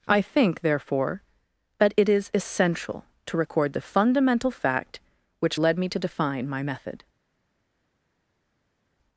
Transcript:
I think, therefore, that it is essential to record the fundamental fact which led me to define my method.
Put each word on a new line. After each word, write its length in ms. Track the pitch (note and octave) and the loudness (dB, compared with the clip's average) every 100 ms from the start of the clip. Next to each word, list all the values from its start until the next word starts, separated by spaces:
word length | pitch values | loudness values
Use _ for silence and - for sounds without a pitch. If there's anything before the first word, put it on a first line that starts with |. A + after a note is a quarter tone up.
| - | 2
I 140 | G#3 | 0
think, 400 | - D4+ G#3 D#3 | 2 2 2 2
therefore, 600 | D#3+ D3 - C#3 C3+ F#3 _ _ _ _ _ _ | 0 -2 -2 -2 -2 -6 _ _ _ _ _ _
that 160 | G#3 G#3 | 2 4
it 120 | G#3 | 2
is 220 | G3+ G3 | 2 0
essential 720 | G3+ - - F3+ E3+ - - - _ - | -4 -4 0 0 0 -8 -12 -14 _ -6
to 100 | E3 | -4
record 360 | D#3 - D3 | -2 0 0
the 80 | C#3+ | -2
fundamental 680 | - G3 A3+ C4 C4 A#3+ B3+ | 0 2 4 2 2 2 -2
fact 480 | - C3+ B2+ - - _ _ _ _ | -2 0 -2 -6 -20 _ _ _ _
which 200 | E3 - | -2 2
led 200 | E3 E3 | 0 2
me 120 | F#3 | -2
to 100 | F3+ | -4
define 500 | F3+ - D3+ C3+ C3+ | -6 -2 -2 -2 -4
my 140 | C3+ | -4
method. 400 | C#3+ C3 - - _ _ _ _ _ _ _ _ _ _ _ _ _ _ _ _ _ _ _ _ _ | -6 -6 -10 -14 _ _ _ _ _ _ _ _ _ _ _ _ _ _ _ _ _ _ _ _ _